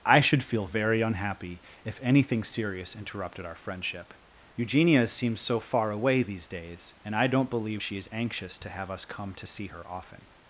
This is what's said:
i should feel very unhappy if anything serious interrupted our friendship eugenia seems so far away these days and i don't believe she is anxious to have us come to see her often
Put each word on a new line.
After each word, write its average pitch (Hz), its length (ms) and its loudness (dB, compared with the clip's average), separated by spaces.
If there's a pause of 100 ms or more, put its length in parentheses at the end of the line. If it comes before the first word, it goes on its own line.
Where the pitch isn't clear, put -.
i 123 140 10
should 143 240 6
feel 107 220 0
very 110 380 2
unhappy 95 580 -2 (240)
if 110 160 -8
anything 131 420 4
serious 98 520 -6
interrupted 98 500 -8
our 82 100 -10
friendship 92 600 -8 (400)
eugenia 127 520 6
seems 113 340 -2
so 117 180 0
far 110 320 0
away 127 320 2
these 95 240 -6
days 85 480 -10 (100)
and 107 100 -4
i 120 120 4
don't 131 240 2
believe 110 320 -2
she - 160 -6
is 95 160 -8
anxious 110 460 -6
to 95 120 -8
have 92 200 -8
us 92 140 -6
come 98 300 -10
to - 140 -12
see 101 220 -8
her 85 200 -14
often 90 380 -12 (240)